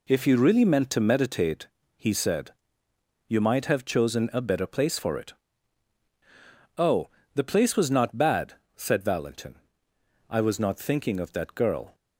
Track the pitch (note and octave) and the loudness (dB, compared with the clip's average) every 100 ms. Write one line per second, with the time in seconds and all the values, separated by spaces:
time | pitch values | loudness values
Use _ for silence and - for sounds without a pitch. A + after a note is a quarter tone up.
0 | - C3 C#3 B2+ C#3 A3+ A3 C#3 C3 - | 0 0 4 4 6 4 4 2 0 0
1 | G#2+ C3+ B2+ - E2+ D#2 - _ _ _ | 2 2 0 -2 -2 -4 -12 _ _ _
2 | A2 G2 G#2 D#2+ - _ _ _ _ _ | -2 -2 -2 -4 -6 _ _ _ _ _
3 | _ _ _ A2 G#2+ C3 - C#3+ - B2+ | _ _ _ 0 2 0 -2 -4 -2 0
4 | A#2 A2+ A2+ B2+ A#2+ F#2 F#2 - D3+ - | 0 0 -2 -4 -4 -4 -4 -4 -4 -4
5 | - C#2 - - _ _ _ _ _ _ | -6 -6 -10 -20 _ _ _ _ _ _
6 | _ _ _ - - _ _ - E3+ G#2+ | _ _ _ -20 -20 _ _ -2 2 2
7 | C#2+ _ _ C#3 C3+ G3 A#3+ - D3 C3+ | -2 _ _ -6 0 2 2 0 2 2
8 | A#2 A2+ D#3 G2 - - _ - - G#2+ | 0 0 0 0 -4 -14 _ -16 -2 -2
9 | G2 F2 C#2+ - C2 - _ _ _ _ | 0 -4 -6 -14 -18 -20 _ _ _ _
10 | _ _ _ A2+ A2 G#2 G2+ G2 - C#3+ | _ _ _ 0 0 0 -2 -2 -4 -2
11 | B2+ F#2+ E2+ F2 E2 - A#2 D2+ - _ | -2 -4 -6 -6 -8 -2 -2 -2 -8 _
12 | _ | _